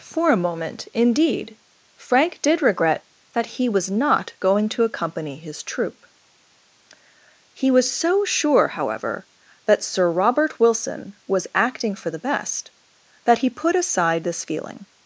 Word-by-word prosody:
For 325 -1 +1
a 235 - +4
moment, 170 -2 -4
indeed, 235 -1 +1 0.4
Frank 285 +7 +1
did 320 +4 +2
regret - - +2 0.3
that 235 -2 0
he 250 -1 +1
was 195 -3 0
not 235 +10 +1
going 200 +3 +2
to 230 - 0
accompany 165 -9 -4
his 155 -1 -10
troop. - - -5 1.5
He 265 -1 +1
was 255 0 +5
so 365 +9 +1
sure, 300 -6 +3
however, - - -5 0.4
that 210 - +4
Sir 180 -2 +1
Robert 240 - +1
Wilson 230 -3 +1
was 190 -2 0
acting 230 -3 +1
for 175 - -6
the 160 -1 -8
best 280 +2 -3 0.5
that 235 -1 +5
he 260 - +1
put 330 +8 -1
aside 170 - +1
this 170 -1 -4
feeling. 200 +7 -8
230 Hz, 145 wpm, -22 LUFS, 180-270 Hz, 1.5 s, was